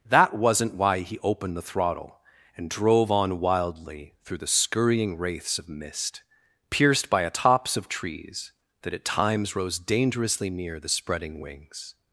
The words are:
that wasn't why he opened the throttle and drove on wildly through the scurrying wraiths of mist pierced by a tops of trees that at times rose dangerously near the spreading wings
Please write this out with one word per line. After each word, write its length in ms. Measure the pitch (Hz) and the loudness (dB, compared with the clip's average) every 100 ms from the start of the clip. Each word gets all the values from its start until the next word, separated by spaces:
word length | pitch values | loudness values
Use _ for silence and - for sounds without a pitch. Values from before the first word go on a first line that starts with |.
that 280 | - 135 180 | 4 6 6
wasn't 420 | 107 117 110 113 | 4 2 4 0
why 240 | 92 98 92 | 2 2 2
he 200 | 87 107 | -4 -2
opened 360 | 98 107 98 | -2 -2 -4
the 60 | 87 | -6
throttle 580 | - 98 87 78 - - _ _ _ - | -4 0 0 -2 -8 -18 _ _ _ -10
and 120 | 82 | -8
drove 420 | - 110 113 110 | 0 4 6 6
on 280 | 101 95 90 | 4 2 0
wildly 760 | 90 92 87 80 80 76 73 _ | 2 2 0 -6 -14 -14 -16 _
through 160 | - 85 | -10 -8
the 80 | 82 | 0
scurrying 720 | - - 110 117 117 107 82 | 0 0 2 2 2 0 -2
wraiths 400 | 90 82 - - | -4 -4 -6 -6
of 120 | 82 | -6
mist 540 | 76 76 - - - _ _ _ _ _ | -12 -10 -8 -8 -8 _ _ _ _ _
pierced 400 | - 143 135 - | 2 4 4 2
by 120 | 98 | 0
a 100 | 85 | 0
tops 480 | - 127 127 - 113 | 2 4 4 2 -6
of 120 | 92 | -6
trees 640 | - 92 80 80 101 - _ _ _ | -8 -8 -10 -12 -14 -14 _ _ _
that 120 | 90 | -8
at 100 | 87 | -6
times 520 | - - 107 107 101 101 | -2 2 2 2 -2 -4
rose 220 | 92 87 | -4 -6
dangerously 720 | 87 110 131 120 113 - 101 | -2 2 2 0 -4 -2 -4
near 300 | 90 87 80 | -6 -8 -8
the 80 | 80 | -4
spreading 520 | - - 85 80 78 | -4 -2 -4 -4 -10
wings 540 | 71 71 76 - - _ _ | -14 -16 -16 -16 -16 _ _